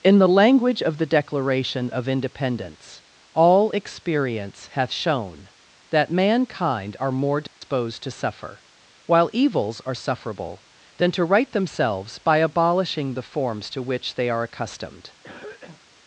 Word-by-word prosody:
In 195 +2 +8
the 190 -2 +7
language 240 +6 +6
of 155 - -1
the 160 - 0
Declaration 135 -4 0
of 125 0 -5
Independence, 130 - -5 0.3
"All 180 +6 +6
experience 135 - -4
hath 130 -2 -2
shown 115 - -3 0.4
that 150 -2 +3
mankind 180 - 0
are 135 +1 -1
more 140 +2 0
disposed 120 -5 -6
to - - -7
suffer, - - -8 0.4
while 170 0 +5
evils 225 - 0
are 130 - -3
sufferable, 120 - -7 0.4
than 175 0 +3
to 175 - +1
right 205 +10 +3
themselves 115 - -2
by 155 -1 +3
abolishing 165 -3 +1
the 130 -1 -7
forms 115 -8 -5
to 140 - -7
which 125 0 -5
they 125 -1 -1
are 115 -1 -1
accustomed." 115 - -10
145 Hz, 135 wpm, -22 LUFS, 125-175 Hz, 0.4 s, In